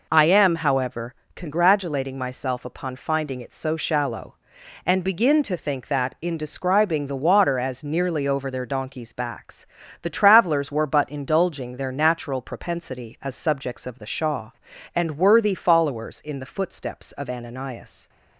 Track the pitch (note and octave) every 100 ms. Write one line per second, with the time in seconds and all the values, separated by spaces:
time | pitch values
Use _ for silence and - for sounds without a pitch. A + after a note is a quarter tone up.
0 | _ D#3+ D#3 G3 G3 E3 D3 C3+ B2+ -
1 | A#2+ _ _ - E3 D#3 F3 G3+ F3+ C#3+
2 | C3+ C3 B2+ B2 C3+ B2+ B2+ - C3+ B2+
3 | - D#3 D3+ B2+ A#2 - D#3 D#3+ - D3+
4 | C#3+ A2+ - _ _ - - - - F#3+
5 | F3 E3+ A#3+ D4+ - F3+ - C3+ - C3+
6 | B2+ - F3 E3 D3+ - F3+ G3 G#3 D#3
7 | C#3 C3+ D3+ G3+ E3 C3 C3 B2+ D3 E3
8 | F3+ D#3 C#3 C#3 C3+ B2+ A#2+ C3+ C3 B2+
9 | A#2 - A#2+ G#2+ - - - - - -
10 | E3+ - G3+ A3 F#3+ D3 C#3 D3 D3+ D3
11 | C#3+ D3 C#3 D#3 F3+ D3 B2 B2 C3+ C3
12 | D#3 E3 - C3 - B2+ - E3+ - B2+
13 | A#2 - C#3 B2+ D#3 C#3+ B2+ - B2+ A#2
14 | G#2+ - D#3 C3+ A2 _ _ - - -
15 | E3 C#3+ F#3+ A3+ G#3 F#3 - E3+ D#3+ A#2
16 | A2+ - D3+ C#3 C3 - F#3+ - A#2+ -
17 | - - C3 B2 A#2+ B2 C3+ A#2 - -
18 | - _ _